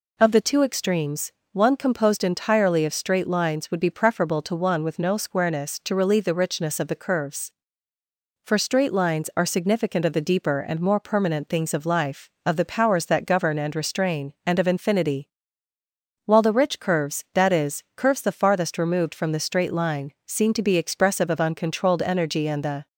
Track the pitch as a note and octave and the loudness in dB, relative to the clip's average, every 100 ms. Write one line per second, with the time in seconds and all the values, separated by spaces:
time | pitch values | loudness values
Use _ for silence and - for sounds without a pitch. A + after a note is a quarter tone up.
0 | _ _ A3+ A3 - C#4+ C#4 - - F3 | _ _ 4 4 2 2 2 0 -2 -2
1 | D3 D3 - _ _ F#3+ A3+ C#4 C4+ A#3 | -2 -6 -8 _ _ 2 2 4 0 2
2 | G#3+ G#3 F#3 F3+ - A3 G3 E3 D#3 - | 2 2 -2 -2 0 2 4 2 0 -4
3 | - F#3 - F3 E3 D#3 - F3 F3 - | -2 -2 0 0 0 -2 -6 -2 -2 2
4 | A3+ - E3 D#3 - E3+ F#3 E3+ D#3 D#3 | 0 0 -2 -2 -4 -2 0 0 -2 -2
5 | F3 G#3 - F#3+ F3 D3+ C#3+ - - F#3+ | -2 -2 -4 -2 0 -2 -6 -10 -4 0
6 | F#3+ G#3+ F#3 E3+ F3+ - D#3+ - D#3 D#3+ | 2 2 2 0 -2 -2 -4 -4 -4 -4
7 | - F3 C#3+ - - _ _ _ _ _ | -2 -2 -2 -8 -12 _ _ _ _ _
8 | _ _ _ _ - G#3 - C4 C#4 F#3+ | _ _ _ _ -2 -2 2 2 2 2
9 | F3 D#3 D#3+ - F3 F#3+ F3 A3+ G#3 F3+ | 0 0 -4 -2 -2 0 0 0 0 0
10 | D#3+ D#3 D3+ F3+ E3 C#3 - D#3+ F3+ G3+ | 0 0 0 0 0 -4 -4 -2 0 0
11 | - G#3 F#3 D3+ C#3 E3 D#3+ D#3 D#3+ E3+ | 0 -2 0 -2 -2 -4 -2 -4 -2 -2
12 | C#3+ C#3 - _ - E3 E3+ - A3+ F3+ | -2 -6 -18 _ -4 -2 -2 0 2 2
13 | - D#3+ E3 F3+ E3+ D3+ D3 D3+ D3+ - | 2 0 2 0 2 -2 -4 -4 -6 -2
14 | F#3 D#3 C#3 _ - F3 F3+ F3+ - G3+ | -2 -2 -6 _ -2 0 2 0 0 0
15 | D#3 C#3 - _ _ _ _ _ _ _ | 0 -4 -8 _ _ _ _ _ _ _
16 | _ _ - A3 A3 G#3+ D4 - - E3 | _ _ 4 4 6 2 0 -2 0 0
17 | C#3+ - - F#3 F#3+ F3 C#3+ - _ - | 0 -6 -4 2 2 2 0 -6 _ -2
18 | C4 C#4 G#3 - G3 G3 E3 - E3+ F3+ | 0 0 -2 0 2 2 -2 -2 0 0
19 | F3+ - E3 D#3 - F#3 F3+ E3+ E3+ D3 | -2 -2 -4 -2 -2 -2 0 -2 -2 -4
20 | C#3 _ - - A3 A3 G3+ F3 - - | -8 _ -12 0 2 2 2 0 0 2
21 | F#3+ - F3 D#3+ D#3+ E3 D#3+ - F#3 E3+ | 2 2 -2 0 -2 -2 -6 -2 0 0
22 | F3 F#3 D#3+ D#3 D3+ D3 D3 C#3+ - | 0 -2 -2 -2 -2 -4 -4 -8 -10